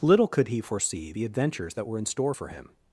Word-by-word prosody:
Little 200 +8 +8
could 140 -8 +2
he 115 -1 -2
foresee 95 -7 -2
the 110 +8 -4
adventures 115 - -2
that - - -5
were 110 -1 -4
in 110 - -3
store 135 +5 0
for 135 - -7
him. - - -15
115 Hz, 245 wpm, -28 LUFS, 105-140 Hz, -, Little